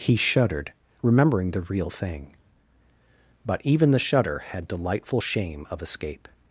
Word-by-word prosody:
He 125 - +4
shuddered, 110 - +2 0.3
remembering 120 - +4
the 95 0 -4
real 90 -1 -3
thing. 75 -7 -9 1.1
But - - -2
even 150 +1 +5
the 130 - +5
shudder - - +1
had 90 -2 -10
delightful 90 +8 -3
shame 90 -9 -3
of - - -8
escape. 75 -1 -6
95 Hz, 140 wpm, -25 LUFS, 85-120 Hz, 1.1 s, even